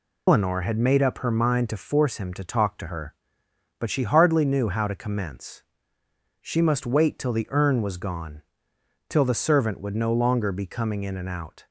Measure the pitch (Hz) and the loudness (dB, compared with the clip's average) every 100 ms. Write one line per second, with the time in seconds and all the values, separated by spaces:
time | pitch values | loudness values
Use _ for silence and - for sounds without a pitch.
0 | _ _ - 131 95 92 92 110 123 139 | _ _ 4 4 4 0 -2 0 4 4
1 | 135 - 123 113 120 123 120 107 - 147 | 2 0 -2 2 2 2 -2 -4 -2 0
2 | 147 - 92 87 92 120 104 - 82 85 | 0 -2 -8 -8 -4 0 0 -2 -8 -8
3 | 76 _ _ _ _ _ _ _ 117 - | -8 _ _ _ _ _ _ _ -6 -4
4 | 110 151 170 160 143 139 110 95 104 98 | 2 4 4 4 2 2 0 0 -2 -4
5 | 104 104 85 62 - - _ _ _ _ | -4 -4 -6 -10 -16 -20 _ _ _ _
6 | _ _ _ _ - 165 165 143 120 135 | _ _ _ _ -4 0 2 0 0 2
7 | 160 - 131 113 113 143 147 127 101 90 | 2 0 -2 -2 0 2 2 2 0 -4
8 | 98 85 80 76 _ _ _ _ _ _ | -6 -6 -8 -12 _ _ _ _ _ _
9 | _ 156 127 120 - 147 110 98 101 104 | _ 0 2 0 2 2 2 -4 -4 -2
10 | 113 117 120 127 104 92 98 - 110 104 | 0 2 2 2 0 -2 -6 -4 -4 -2
11 | 98 95 92 90 80 - _ | -4 -4 -6 -6 -10 -16 _